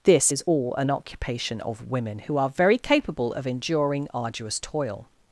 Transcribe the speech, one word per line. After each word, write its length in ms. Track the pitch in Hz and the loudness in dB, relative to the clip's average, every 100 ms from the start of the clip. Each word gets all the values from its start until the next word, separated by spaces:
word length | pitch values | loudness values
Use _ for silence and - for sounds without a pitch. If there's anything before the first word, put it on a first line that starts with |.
This 300 | - 156 - | 8 6 6
is 120 | 139 | 0
all 300 | - 156 123 131 | 2 2 0 -2
an 140 | 139 | 0
occupation 720 | 139 - - - 117 - 110 | -2 -4 -10 -6 -6 -4 -6
of 200 | - 113 | -6 -8
women, 360 | 117 127 110 104 - | -4 -4 -4 -8 -4
who 100 | 147 | -2
are 140 | 135 | 0
very 280 | - 185 254 | 4 4 4
capable 540 | - 294 - 156 120 | 4 0 0 -4 -4
of 140 | 147 131 | -2 -4
enduring 600 | 123 143 160 143 143 143 | -4 -2 0 2 0 -4
arduous 480 | 123 117 - 110 - | -4 -6 -6 -8 -8
toil. 480 | - 151 131 101 113 _ _ | -6 -4 -4 -8 -14 _ _